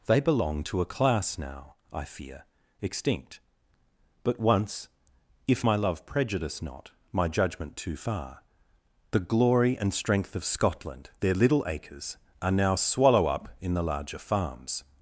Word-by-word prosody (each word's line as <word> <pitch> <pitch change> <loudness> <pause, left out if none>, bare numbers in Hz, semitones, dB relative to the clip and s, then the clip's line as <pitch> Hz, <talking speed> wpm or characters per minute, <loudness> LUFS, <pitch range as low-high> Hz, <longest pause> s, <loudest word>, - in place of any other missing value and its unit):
They 110 +6 +6
belong 115 - +1
to 90 - -1
a - - 0
class 120 0 +1
now, 70 -2 -11 0.2
I - - -6
fear, 65 -1 -14 0.4
extinct, 65 - -3 0.8
but 120 0 0
once, 110 -2 +1 0.6
if 125 -2 +2
my 110 -3 +4
love 90 -6 -1
prejudice 115 -10 -2
not - - -11 0.2
my 90 -1 +1
judgment 80 - -1
too - - -6
far, - - -6 0.7
the - - +3
glory 120 +5 +4
and 100 -3 -1
strength 100 -5 0
of - - -5
Scotland: - - -1
their 95 -1 +2
little 130 +8 +5
acres 70 -2 -7 0.2
are 95 - 0
now 95 0 +3
swallow 125 +5 +6
up - - -3
in 90 -2 -3
the 85 -1 0
larger 75 -3 -4
farms. 70 - -3
95 Hz, 150 wpm, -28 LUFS, 80-120 Hz, 0.8 s, They